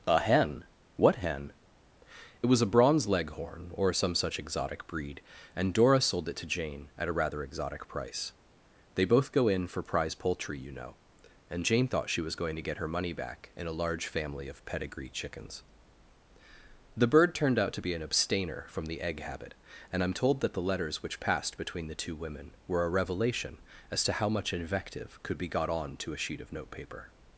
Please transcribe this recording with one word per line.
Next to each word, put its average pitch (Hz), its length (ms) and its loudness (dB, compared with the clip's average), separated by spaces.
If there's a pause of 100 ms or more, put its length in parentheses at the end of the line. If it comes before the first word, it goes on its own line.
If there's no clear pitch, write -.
"A 82 120 8
hen? 98 460 2 (300)
What 120 220 6
hen?" 71 360 -4 (880)
"It 120 40 2
was 123 160 6
a 113 60 6
bronze 123 380 8
Leghorn 85 680 -2
or 95 200 4
some 87 220 0
such - 240 0
exotic 71 480 -6
breed, 71 340 -6 (360)
and 92 180 0
Dora 131 260 8
sold 82 280 0
it 73 80 -6
to 85 100 -8
Jane 76 500 -6
at 82 120 0
a 87 40 0
rather 76 300 0
exotic 69 460 -6
price. - 440 -8 (640)
They 92 80 2
both 120 300 4
go 127 160 4
in 92 180 2
for 90 160 -6
prize 82 320 0
poultry, 87 420 -2
you 67 140 -10
know, 64 280 -12 (520)
and 87 140 -4
Jane 123 240 4
thought - 200 0
she - 120 -2
was 80 160 -4
going 82 180 -2
to 80 80 -6
get 78 140 -4
her 95 100 -4
money 87 240 -2
back 65 460 -8
in 87 100 -6
a 80 140 -4
large 82 260 -2
family 71 400 -4
of - 180 -12
pedigree 73 440 -6
chickens. - 560 -10 (1300)
The 117 140 4
bird 165 260 6
turned 131 240 2
out 98 140 2
to - 80 -6
be 87 120 -2
an 82 100 -4
abstainer 87 680 -2
from 82 160 -6
the 80 160 -6
egg 85 180 -4
habit, - 360 -10 (360)
and 92 100 0
I'm 90 120 2
told 135 280 2
that 110 120 0
the 92 160 0
letters 87 340 -2
which - 180 -8
passed - 360 0
between 82 320 -6
the 78 80 -8
two - 180 -6
women 76 400 -10 (140)
were 87 160 2
a 85 40 0
revelation 95 720 -2 (300)
as - 140 -2
to 101 80 2
how 107 160 2
much 104 240 0
invective 87 680 -6
could 85 140 -4
be 85 120 -4
got 80 200 0
on 76 280 -2
to - 160 -6
a 73 40 -6
sheet 71 220 -6
of - 140 -12
notepaper." - 600 -12 (240)